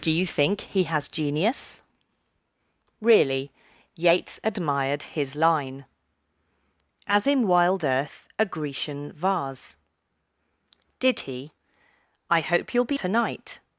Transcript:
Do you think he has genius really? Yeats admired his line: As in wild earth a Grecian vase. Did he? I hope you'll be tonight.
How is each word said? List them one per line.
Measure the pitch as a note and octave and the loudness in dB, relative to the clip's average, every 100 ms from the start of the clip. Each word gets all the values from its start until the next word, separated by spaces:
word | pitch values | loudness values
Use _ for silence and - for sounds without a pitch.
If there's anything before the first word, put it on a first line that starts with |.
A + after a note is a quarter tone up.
Do | - | 0
you | D#3+ | 0
think | F#3 - D3 G3 | 0 0 0 0
he | - F#3+ | -2 -2
has | D3+ D#3+ - | 0 -2 -2
genius | - D3 D3 G3 - - - _ _ _ _ _ _ _ _ _ _ _ _ | -2 -2 0 0 2 -2 -2 _ _ _ _ _ _ _ _ _ _ _ _
really? | A3 G#3+ C#3 C3+ C#3 _ _ _ _ | 4 6 4 0 -4 _ _ _ _
Yeats | - E3+ F3+ - - | 0 2 2 0 -4
admired | A3 G3 D#3+ C#3 C3+ C#3+ | -4 -2 -2 0 0 -2
his | - - C3+ | -4 -4 -4
line: | C#3+ D#3+ D#3+ C3+ C3+ C3+ _ _ _ _ _ _ _ _ _ _ _ | 2 2 2 -2 -10 -16 _ _ _ _ _ _ _ _ _ _ _
As | - G3+ C4 | -2 0 2
in | C#4+ | 0
wild | G#3 F3+ F3 F#3+ | 4 4 4 2
earth | D3+ C3 D3 - _ - | 2 0 -2 -10 _ -4
a | G#3 | -4
Grecian | E3 D3 C3+ - C#3+ D3 | -2 -6 -4 -6 -6 -8
vase. | D3 F#3 F#3 C3+ C3+ - - _ _ _ _ _ _ _ _ _ - _ _ | -2 0 0 -2 -6 -8 -12 _ _ _ _ _ _ _ _ _ -20 _ _
Did | B3+ - - | 0 0 -6
he? | B2+ D3 _ _ _ _ _ _ _ _ | -10 -10 _ _ _ _ _ _ _ _
I | E3 | -2
hope | - F3 - | 2 -2 0
you'll | A#3+ B3 C#4 | -2 0 -2
be | |
tonight. | F3+ A3 G3+ B2+ - - _ | 0 0 0 -4 -10 -12 _